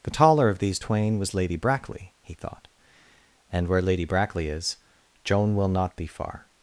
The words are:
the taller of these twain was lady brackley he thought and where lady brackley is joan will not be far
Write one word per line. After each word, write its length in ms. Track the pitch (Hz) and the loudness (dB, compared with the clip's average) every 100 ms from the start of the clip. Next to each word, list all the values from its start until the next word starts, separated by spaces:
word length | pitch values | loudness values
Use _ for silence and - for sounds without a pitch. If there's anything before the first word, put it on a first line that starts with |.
the 80 | - | -8
taller 380 | - 156 156 117 | 4 6 6 4
of 100 | 95 | 2
these 200 | 101 92 | -2 -4
twain 420 | - 107 107 107 | -2 0 0 0
was 160 | 95 | -2
lady 220 | 98 92 85 | -2 -2 0
brackley 560 | 117 135 - - 92 _ | 0 -2 -6 -16 -18 _
he 120 | - | -18
thought 340 | 82 - - - _ _ _ _ _ _ _ _ | -12 -12 -14 -20 _ _ _ _ _ _ _ _
and 160 | 90 87 | -4 2
where 140 | 92 | 2
lady 240 | 92 92 | 2 0
brackley 440 | 82 92 104 87 76 | 0 0 0 -2 -4
is 280 | 78 85 - _ _ _ _ | -4 -6 -8 _ _ _ _
joan 300 | - 101 104 | 0 2 2
will 140 | 104 98 | 2 2
not 280 | 92 92 - | 2 0 -4
be 100 | 80 | -12
far 420 | - 82 - - _ | -8 -10 -10 -20 _